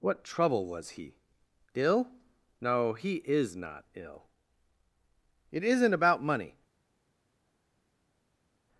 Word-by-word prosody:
'What - - -2
trouble 170 - 0
was 85 -2 -10
he - - -16 0.6
ill?' 220 - +2 0.5
'No 120 -1 +1
he 190 - -4
is 145 - -1
not 90 -3 -12
ill. - - -17 1.2
It 155 - -5
isn't 240 -2 +4
about 175 -1 +5
money.' 140 - -3
145 Hz, 95 wpm, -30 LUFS, 110-180 Hz, 1.2 s, about